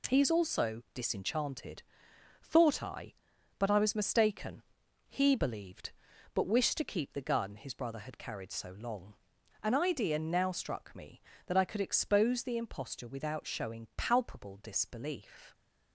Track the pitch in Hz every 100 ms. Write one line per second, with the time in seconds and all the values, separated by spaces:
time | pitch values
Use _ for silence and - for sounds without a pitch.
0 | - 269 277 330 320 - 117 113 - -
1 | - 101 98 156 147 131 80 78 _ _
2 | - - - _ - 330 330 - 98 82
3 | - _ _ _ _ _ 196 208 208 214
4 | - - 214 208 - 104 _ _ _ _
5 | _ - 277 262 135 110 95 - - -
6 | _ - - - 180 233 - - 247 185
7 | 139 143 135 135 98 104 139 - 120 110
8 | 101 - - 104 95 - 92 98 120 104
9 | 95 - _ _ _ _ 214 262 359 330
10 | 185 151 160 175 185 185 - - - 92
11 | 80 - - - - 185 185 202 196 -
12 | - 202 233 247 - 233 233 - 127 -
13 | 117 135 151 156 - - 120 113 113 -
14 | - 247 240 - 104 98 - - - 117
15 | 143 131 - - - _ _ _ _